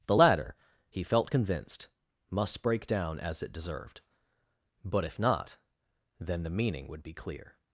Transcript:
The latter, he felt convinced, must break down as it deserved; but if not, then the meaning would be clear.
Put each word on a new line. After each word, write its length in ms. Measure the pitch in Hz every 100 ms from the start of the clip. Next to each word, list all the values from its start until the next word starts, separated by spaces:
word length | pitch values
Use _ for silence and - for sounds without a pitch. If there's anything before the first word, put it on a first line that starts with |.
| -
The 80 |
latter, 420 | 104 165 87 62 - _ _ _
he 140 | 92
felt 280 | 90 117 -
convinced, 580 | 135 98 82 50 - - _ _ _ _
must 340 | 92 107 -
break 240 | 117 113 -
down 320 | 104 82 80
as 220 | 85 82
it 120 | -
deserved; 480 | - 82 73 60 - _ _ _ _ _ _ _ _
but 200 | 95 98
if 140 | 80 -
not, 380 | 113 92 - - _ _ _ _ _ _
then 240 | 87 87
the 80 | 82
meaning 380 | 90 117 71 69
would 160 | 78
be 100 | 78
clear. 440 | 80 - 73 - _ _